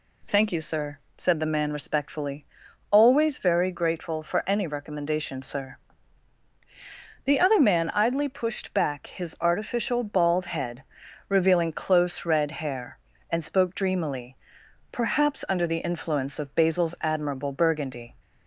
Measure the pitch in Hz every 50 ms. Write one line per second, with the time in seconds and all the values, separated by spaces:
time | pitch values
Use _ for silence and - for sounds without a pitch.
0 | _ _ _ _ - - - 202 220 208 185 160 156 - 160 156 147 147 147 -
1 | _ _ _ - - 180 170 151 156 160 156 151 151 147 151 147 - - - 147
2 | 143 - - 156 147 143 139 147 - _ _ - - - - _ _ _ - 208
3 | 220 240 262 294 311 311 277 - - 180 170 175 180 185 180 - 170 165 170 160
4 | - - 160 156 156 - - 175 - - 202 214 196 156 147 147 - - 147 151
5 | 147 143 156 156 - - 139 131 135 - - 143 135 131 127 - _ _ _ _
6 | _ _ _ _ _ _ _ _ _ _ _ _ _ _ - - - - - -
7 | - - - - _ 262 285 262 349 381 440 392 269 214 180 165 165 170 - -
8 | 214 247 247 277 294 277 _ - 233 226 220 - - - _ 202 175 151 147 143
9 | - - - - 180 160 - - - 170 175 190 214 - - 240 - - 247 240
10 | 240 208 - 190 170 170 170 185 185 - - 160 135 120 123 135 - _ _ -
11 | - - - - - _ 196 190 175 190 185 175 170 165 - - - - 185 175
12 | 175 175 - - - 170 160 151 151 147 147 - 160 151 135 127 123 117 - _
13 | _ _ _ _ _ _ 170 170 156 - - 190 185 180 - - 196 190 185 185
14 | 165 147 135 127 120 123 127 _ _ - - - - - - _ - _ - -
15 | 233 214 - - 294 294 - - - - 190 180 175 160 165 165 - 170 175 160
16 | - 170 156 143 131 139 - - 147 - _ - 160 160 156 175 170 160 165 -
17 | - 156 156 156 151 147 139 131 143 143 139 - 170 160 160 147 143 131 127 123
18 | 117 117 - - _ _ _ _ _